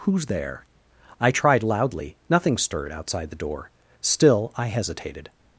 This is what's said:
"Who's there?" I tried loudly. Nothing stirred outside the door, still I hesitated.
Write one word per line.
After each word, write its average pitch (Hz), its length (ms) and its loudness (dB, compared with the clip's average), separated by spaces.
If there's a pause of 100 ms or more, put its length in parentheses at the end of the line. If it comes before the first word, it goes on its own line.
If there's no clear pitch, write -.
"Who's 190 200 2
there?" 71 400 -6 (540)
I 120 100 4
tried 131 320 4
loudly. 107 560 -2 (120)
Nothing 165 280 2
stirred 73 360 -4
outside 80 380 -6
the 80 60 -12
door, 76 360 -8 (300)
still 113 560 4
I 120 100 -4
hesitated. 85 640 -6 (280)